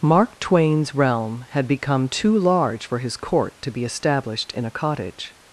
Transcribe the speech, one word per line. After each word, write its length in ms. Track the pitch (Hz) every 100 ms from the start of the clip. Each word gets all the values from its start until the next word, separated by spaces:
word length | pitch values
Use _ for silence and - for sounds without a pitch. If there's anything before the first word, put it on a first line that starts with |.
Mark 360 | 151 170 233 -
Twain's 560 | - 180 156 156 147
realm 500 | 139 135 120 110 117 123
had 160 | 143 127
become 420 | 139 139 135 131
too 260 | - 214
large 520 | 220 180 180 135 110
for 140 | - 120
his 180 | 123 -
court 440 | - 170 98 -
to 80 | -
be 140 | 120
established 680 | 120 - 156 139 117 110 -
in 100 | -
a 80 | 117
cottage. 640 | - 151 147 92 - - - _